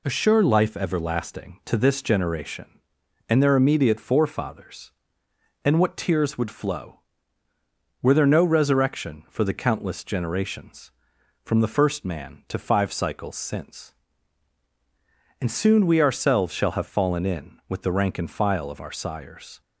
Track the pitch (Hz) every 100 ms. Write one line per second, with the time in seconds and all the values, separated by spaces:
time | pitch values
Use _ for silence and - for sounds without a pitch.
0 | 139 - 214 220 175 107 107 90 92 90
1 | 82 85 - - - 87 - 110 131 135
2 | - 101 87 80 - - - _ _ _
3 | _ _ - 117 143 135 135 151 131 107
4 | - 135 156 - 69 - - - - _
5 | _ _ _ _ _ _ 143 160 175 -
6 | - 156 147 - 110 - 98 82 60 -
7 | _ _ _ _ _ _ _ _ _ _
8 | 123 143 143 151 175 156 139 135 135 -
9 | - 76 - - 98 - 127 110 98 -
10 | - 95 85 92 98 - - - - _
11 | _ _ _ _ - 113 110 - 147 -
12 | 92 80 69 71 _ 101 - 110 101 -
13 | 82 - 78 - - 101 71 - - _
14 | _ _ _ _ _ _ _ _ _ _
15 | _ _ _ _ 113 - 214 220 180 165
16 | 147 - 147 117 90 - 95 87 85 -
17 | 92 87 95 85 82 - _ - 92 92
18 | 98 - 85 - 104 95 71 73 76 -
19 | 87 78 69 - - - _ _